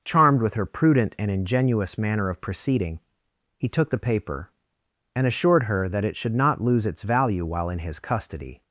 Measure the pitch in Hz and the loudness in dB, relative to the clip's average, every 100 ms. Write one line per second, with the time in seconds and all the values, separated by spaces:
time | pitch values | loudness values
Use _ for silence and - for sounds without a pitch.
0 | - 170 151 139 110 113 95 - 160 135 | 2 6 6 6 2 0 -6 2 4 4
1 | 104 - 104 95 92 127 131 113 95 - | 2 -2 -2 -2 0 0 2 0 -2 -2
2 | 107 107 95 92 - 95 - 127 87 82 | -2 0 -2 -4 -6 -4 0 0 -2 -6
3 | _ _ _ _ _ _ 123 - 156 120 | _ _ _ _ _ _ -4 -2 -2 -2
4 | 123 107 - 71 90 _ _ _ _ _ | 0 -2 -2 -10 -10 _ _ _ _ _
5 | _ 127 131 - 175 170 107 98 95 101 | _ -2 -2 2 4 4 2 0 0 -2
6 | 104 - 120 117 139 - 117 123 104 80 | -2 -4 -4 0 0 0 0 2 0 -4
7 | 104 120 131 92 85 85 85 87 82 76 | -2 0 0 -2 -2 -4 -4 -4 -6 -8
8 | - 113 - 78 67 64 _ | -4 -4 -4 -10 -12 -16 _